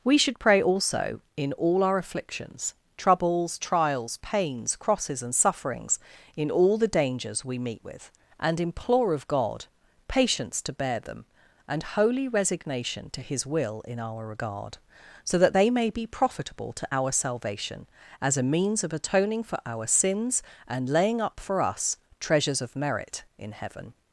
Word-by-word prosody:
We 270 +4 +7
should 280 -5 +3
pray 205 -3 +7
also 190 +2 +1 0.2
in 140 -2 -2
all 175 +3 +2
our 190 0 +3
afflictions, 175 - -6 0.2
troubles, 175 -2 +3
trials, 140 -9 0
pains, 150 - -1
crosses 150 - -1
and 120 +1 -4
sufferings, - - +3 0.4
in 150 -1 -2
all 195 +7 +5
the 225 - +4
dangers 125 - -1
we 125 -1 -5
meet 120 -3 -6
with, - - -15 0.3
and 165 +2 0
implore 240 +6 +1
of 145 -4 -4
God, - - -1 0.4
patience 260 -4 +2
to - - -5
bear - - -3
them, - - -13 0.4
and 150 +4 -3
holy 245 +6 +1
resignation 170 - -2
to - - -8
His 130 -2 -3
will 135 -8 -3
in 120 0 -9
our 110 -1 -8
regard, 110 -2 -8 0.5
so 180 - +2
that 185 +1 +5
they 195 +4 +6
may 235 -2 +2
be 230 +1 -5
profitable 255 +4 -3
to - - -7
our 135 -1 0
salvation 110 -6 -2 0.3
as 135 +1 +3
a 130 - 0
means 185 +11 +2
of 175 -2 -5
atoning 200 +8 +1
for - - -6
our 115 -2 -7
sins 205 - +4 0.2
and 125 +2 -4
laying 200 +10 +3
up 210 - -3
for 195 -1 -1
us - - 0 0.2
treasures 145 -3 +2
of 125 -2 -8
merit 145 0 -4 0.2
in 105 +1 -12
heaven. 105 - -12
160 Hz, 160 wpm, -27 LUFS, 125-200 Hz, 0.5 s, We